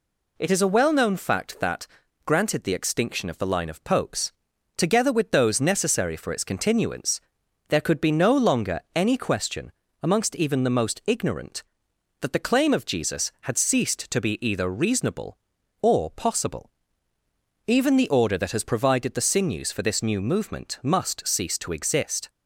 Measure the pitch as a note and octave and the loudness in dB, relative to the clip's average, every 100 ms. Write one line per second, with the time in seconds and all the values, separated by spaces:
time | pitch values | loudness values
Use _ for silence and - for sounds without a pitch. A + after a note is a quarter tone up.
0 | _ _ _ _ D#3+ F#3 G3 G#3 D4 D4 | _ _ _ _ 0 2 4 4 4 4
1 | A#3 F#3 - G2 - - F#2 E2+ - _ | 2 0 0 -2 -2 -4 -4 -4 -10 _
2 | _ _ - D#3 G#3+ C3+ - F2+ - - | _ _ 0 0 0 -4 -2 -2 -2 -2
3 | A#2 - F2+ D#2 F#2+ F#2 D#2+ D#2+ - F3+ | -2 -4 -8 -4 -2 -2 -2 -10 0 0
4 | - - - _ _ _ _ - E3+ A3+ | 0 -6 -8 _ _ _ _ -4 2 4
5 | B3+ A#3 G3+ D#3 A#2 G#2 C#3+ G3 - - | 4 0 2 4 4 2 0 0 0 0
6 | F2+ D#2+ - - - F#2+ - A#3 A#2 B1 | -2 -4 -6 -6 -4 -2 0 2 0 -2
7 | - - _ _ _ _ _ D3+ - D#3 | -4 -6 _ _ _ _ _ 0 2 2
8 | D#3+ D#3 F#3+ C#4+ A3 B2+ G2 E2 _ E3 | 2 4 4 6 4 2 0 -4 _ -2
9 | G3+ B3+ - B2 - - B1+ _ _ _ | 0 0 0 -2 -2 -8 -12 _ _ _
10 | D#3 G#3+ G#3 - D3+ C3+ B2+ B2 A2+ - | 0 0 0 -2 0 2 2 2 0 -2
11 | - A#3+ E3 D2+ B1 - _ _ _ _ | -2 0 -2 -4 -8 -14 _ _ _ _
12 | _ _ C#3 - - B3 D#4 G3+ - F2+ | _ _ -4 -4 2 2 4 0 -2 -4
13 | D2+ C#2+ - _ - B2 - C4 - - | -4 -6 -8 _ -6 -2 0 0 0 -4
14 | - B2+ A2 G#2 A#2+ F#2+ F#2 F#2+ F#3+ B3+ | -4 -2 -2 -2 -2 -2 -2 0 0 0
15 | A2+ - G1+ - _ _ _ _ A3 E3 | -2 -4 -12 -14 _ _ _ _ 2 2
16 | D#2 - A#3 - - - - _ _ _ | 0 -4 -4 -2 -4 -6 -16 _ _ _
17 | _ _ _ _ _ _ - B3+ C4+ C4 | _ _ _ _ _ _ 0 2 4 2
18 | B3+ C3+ A2 F#2 F#2+ A2 - A#2 C3+ B2+ | 4 4 2 0 -2 -4 -2 0 2 2
19 | A#2+ B2 - G3 F#3 E2 C2+ - G#2+ - | 0 -2 0 0 0 -2 -6 -2 -2 0
20 | A2 G2+ G2+ G3 - C2+ - - B2+ F3+ | 0 0 0 -2 -2 -10 -10 -6 0 0
21 | - - - - F2 - - D#2+ - D3+ | -2 -6 -4 -4 -4 -6 -6 -6 -2 -2
22 | - - - _ | -2 -8 -8 _